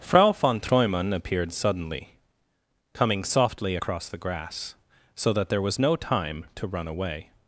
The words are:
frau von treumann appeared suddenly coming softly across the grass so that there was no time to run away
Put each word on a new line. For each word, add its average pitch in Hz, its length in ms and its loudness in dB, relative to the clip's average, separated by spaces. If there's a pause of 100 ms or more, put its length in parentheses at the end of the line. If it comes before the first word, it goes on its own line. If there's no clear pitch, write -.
frau 202 320 6
von 127 260 0
treumann 101 540 2
appeared 87 400 -2
suddenly 85 640 -4 (760)
coming 104 300 2
softly 104 540 0
across 87 340 -4
the - 80 -12
grass 85 580 -8 (400)
so - 180 0
that 101 180 0
there 101 100 2
was 98 180 -2
no 151 180 2
time 80 580 -2
to - 120 -6
run 87 200 -4
away 80 420 -6 (200)